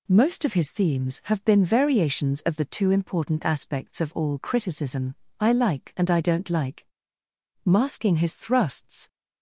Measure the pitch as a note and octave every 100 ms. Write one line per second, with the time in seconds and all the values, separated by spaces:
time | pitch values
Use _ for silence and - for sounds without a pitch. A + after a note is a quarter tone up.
0 | - F#3+ D4+ - C4+ F3+ D3+ - F3+ C3+
1 | C3 - - G#3+ - G#3 F3 A3+ D4 B3
2 | D3+ - C#3 C#3 - D#3 D3 - F#3+ G3
3 | F#3+ F3 D3+ D#3 E3+ D3+ - C3+ - -
4 | D3+ - D3+ C#3+ - A#3+ F#3+ D#3 C3+ C3+
5 | C3 - - _ G#3+ A#3+ A#3 C#3+ - -
6 | F3+ E3+ E3 E3 F3+ E3+ C3 - _ _
7 | _ _ _ _ _ _ - F#3+ C#4 -
8 | G#3+ D#3+ E3+ - - B3 D#3+ - _ -
9 | - _ _ _